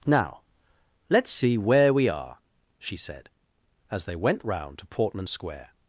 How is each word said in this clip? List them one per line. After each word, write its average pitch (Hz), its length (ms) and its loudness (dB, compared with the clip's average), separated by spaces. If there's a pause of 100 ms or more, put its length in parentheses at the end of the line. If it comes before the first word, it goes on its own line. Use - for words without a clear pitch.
"Now, 127 360 2 (680)
let's 240 200 2
see 123 280 2
where 135 360 6
we 131 160 4
are," 67 300 -8 (400)
she - 180 -10
said, 71 320 -14 (600)
as 98 160 -6
they 90 100 -6
went 110 280 0
round 78 360 -6
to - 60 -20
Portman 98 420 -4
Square. 73 440 -10 (180)